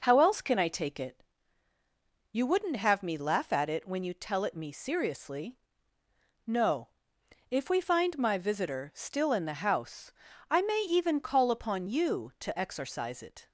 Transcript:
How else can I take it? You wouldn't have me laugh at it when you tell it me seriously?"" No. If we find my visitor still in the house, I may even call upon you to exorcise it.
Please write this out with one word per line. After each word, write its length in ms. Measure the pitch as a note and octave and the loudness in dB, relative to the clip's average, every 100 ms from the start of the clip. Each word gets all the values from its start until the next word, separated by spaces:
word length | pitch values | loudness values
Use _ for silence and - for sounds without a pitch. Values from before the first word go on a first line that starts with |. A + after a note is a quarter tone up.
How 180 | - B3 | 6 8
else 220 | E4+ G#4+ | 6 4
can 180 | - A3 | 0 2
I 80 | E3+ | 2
take 320 | - D3 - | -2 -6 -4
it? 240 | B2+ - _ _ _ _ _ _ _ _ _ _ _ | -10 -10 _ _ _ _ _ _ _ _ _ _ _
You 140 | A3 | -2
wouldn't 320 | B3+ F#4+ G#4 A#3 | 2 2 0 0
have 240 | G#3+ G3+ | 2 2
me 140 | F3+ D#3 | 0 -2
laugh 340 | D3 F#3 - | 0 0 2
at 180 | C#3+ D3 | 0 0
it 180 | D#3+ - | -2 -4
when 160 | F#3 | -4
you 100 | F#3 | -4
tell 320 | F3+ - G3 | -8 -4 -2
it 100 | G#3 | -2
me 160 | E3 D#3 | -6 -10
seriously?"" 880 | - - F4 A3 C3+ - C#3 F#3 - _ _ _ _ _ _ _ _ | -10 -4 -2 -2 -4 -8 -8 -8 -14 _ _ _ _ _ _ _ _
No. 440 | - A#3 G#3+ C#3 A#2 _ _ _ _ - _ | -4 2 2 2 -4 _ _ _ _ -20 _
If 200 | C4 - | -2 2
we 120 | F#4 | 0
find 400 | F4+ E4+ F4+ D4 | 2 2 2 0
my 180 | A#3+ G3 | 0 0
visitor 540 | F#3 G#3 E3+ C3 C#3+ | 0 -2 -2 -4 -8
still 400 | - - C#4 D4+ | -12 -6 -2 2
in 120 | A3 | 0
the 100 | D#3+ | -2
house, 560 | C#3+ G3+ D#3 A#2+ - - _ - - - | -2 0 0 -2 -16 -20 _ -20 -20 0
I 100 | E4 | 0
may 240 | G4+ G#4+ F#4+ | 2 0 2
even 320 | F4 E4+ D4 | 2 2 -2
call 300 | - C#4 B3+ | 2 2 4
upon 380 | A#3 A3+ F#3+ F#3 | 0 -2 -4 -2
you 460 | C4 E4+ D#3+ A#2 _ | 0 0 0 -4 _
to 180 | - F3+ | -6 -4
exorcise 640 | F#3 - C3+ - A#2+ B2 | -6 -6 -8 -6 -6 -8
it. 220 | G2 - - | -14 -18 -20